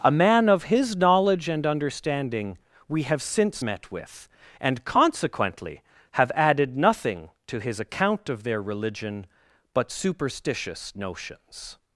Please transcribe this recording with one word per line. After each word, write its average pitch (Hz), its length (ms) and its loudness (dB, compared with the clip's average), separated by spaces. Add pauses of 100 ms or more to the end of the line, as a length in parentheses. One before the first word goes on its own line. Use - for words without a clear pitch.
A 131 80 6
man 214 380 6
of 196 140 4
his 226 320 0
knowledge 185 520 4
and 156 180 -2
understanding 139 920 -2 (300)
we 156 160 -2
have 139 180 0
since - 420 0
met 104 320 -6
with, - 380 -12 (320)
and 131 240 -2
consequently 117 960 0 (320)
have 127 220 4
added 143 420 2
nothing 127 540 0 (160)
to 120 120 -6
his 107 200 -6
account 196 500 -2
of 110 140 -6
their 110 180 -4
religion 104 640 -6 (480)
but 123 180 0
superstitious - 1040 -6
notions. - 840 -12 (160)